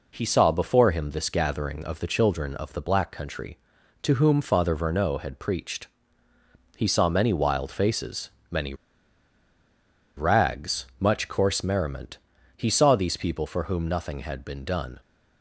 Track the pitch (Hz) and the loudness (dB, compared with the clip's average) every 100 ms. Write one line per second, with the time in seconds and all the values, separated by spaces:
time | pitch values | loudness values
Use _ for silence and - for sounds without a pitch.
0 | _ - 113 - 90 80 - 127 117 80 | _ -6 0 4 4 4 2 6 6 4
1 | 76 73 - 85 76 73 73 65 - 82 | -4 -4 -2 0 -2 -2 -6 -6 -8 -6
2 | - - 110 82 71 67 - - 73 95 | -4 2 2 2 -4 -6 -8 -8 0 0
3 | 87 - 73 - 55 - _ _ _ _ | 0 -8 -10 -10 -12 -14 _ _ _ _
4 | - 127 151 143 - 92 85 78 82 87 | 0 4 4 2 2 2 2 0 0 0
5 | 92 69 71 69 - 90 - - - _ | 0 -2 -6 -8 -4 -4 -6 -12 -12 _
6 | _ _ _ _ _ _ _ _ 107 - | _ _ _ _ _ _ _ _ 0 2
7 | 90 87 113 82 71 69 69 - 104 - | 2 4 2 2 2 0 -4 0 0 0
8 | 60 - - _ _ 82 71 67 _ _ | -6 -10 -12 _ _ -6 -4 -10 _ _
9 | _ _ _ _ _ _ _ _ _ _ | _ _ _ _ _ _ _ _ _ _
10 | _ - 80 110 80 64 76 - - - | _ -4 2 4 2 -2 -6 -8 -8 0
11 | 98 110 - - 98 - 92 98 76 65 | 0 0 -2 0 2 2 -2 -2 -2 -6
12 | - - _ _ _ _ 113 - 147 120 | -12 -18 _ _ _ _ 0 4 6 6
13 | 87 - 87 78 76 90 82 90 82 87 | 2 -2 -4 -2 -4 -4 -2 -2 -2 -2
14 | - 80 80 69 69 71 69 90 67 62 | -4 -8 -8 -10 -10 -10 -4 -4 -4 -12
15 | _ _ _ _ | _ _ _ _